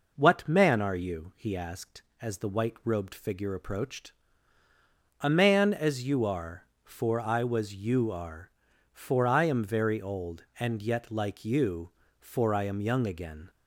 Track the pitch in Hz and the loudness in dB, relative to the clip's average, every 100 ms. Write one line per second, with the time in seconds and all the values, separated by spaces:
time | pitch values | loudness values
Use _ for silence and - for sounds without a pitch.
0 | _ - 151 180 - 175 190 113 101 92 | _ 4 4 4 2 6 6 6 2 -2
1 | 90 82 85 _ 110 92 87 90 - - | -4 -6 -10 _ -6 -4 -6 -10 -14 -20
2 | _ _ 113 101 107 98 113 - 117 107 | _ _ -8 -6 -4 -2 -2 -2 -2 -2
3 | 98 - - 95 101 92 - 101 135 - | -2 -8 -8 -4 -4 -6 -4 -4 -4 -8
4 | - _ _ _ _ _ _ _ _ _ | -18 _ _ _ _ _ _ _ _ _
5 | _ _ 143 160 202 196 202 202 156 131 | _ _ 2 6 6 6 2 2 -2 -2
6 | 127 139 107 90 82 85 _ _ _ - | -2 0 0 -2 -8 -14 _ _ _ -4
7 | 117 113 110 117 123 117 104 98 107 127 | -2 -2 0 0 0 -2 -2 -6 0 2
8 | 113 90 85 80 98 _ _ _ _ - | 2 -2 -8 -12 -16 _ _ _ _ -20
9 | - 127 123 135 165 123 101 113 110 110 | -2 2 4 4 2 0 0 0 0 0
10 | 98 98 87 85 _ - 120 113 104 117 | -4 -6 -8 -10 _ -6 -4 -4 -2 -4
11 | - 110 104 - 107 139 113 85 85 _ | -4 -4 -4 -6 -2 2 2 -2 -10 _
12 | _ _ - - 110 104 101 101 104 127 | _ _ -8 0 2 2 -2 -2 0 0
13 | 113 85 82 78 82 _ | 0 -4 -10 -12 -18 _